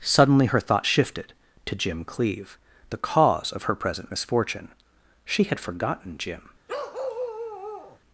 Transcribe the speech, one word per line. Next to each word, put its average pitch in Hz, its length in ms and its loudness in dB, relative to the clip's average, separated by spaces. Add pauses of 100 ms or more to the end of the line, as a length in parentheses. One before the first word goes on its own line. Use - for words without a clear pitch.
Suddenly 139 460 6
her 120 120 2
thought - 280 0
shifted - 480 0 (320)
to 104 100 -4
Jim 82 300 -4
Cleve, 101 520 -4 (320)
the 110 80 -8
cause 135 540 2
of 98 120 -8
her 101 120 0
present 90 340 -4
misfortune. 101 600 -2 (560)
She - 180 0
had - 160 0
forgotten 90 580 -6
Jim. - 320 -10 (1600)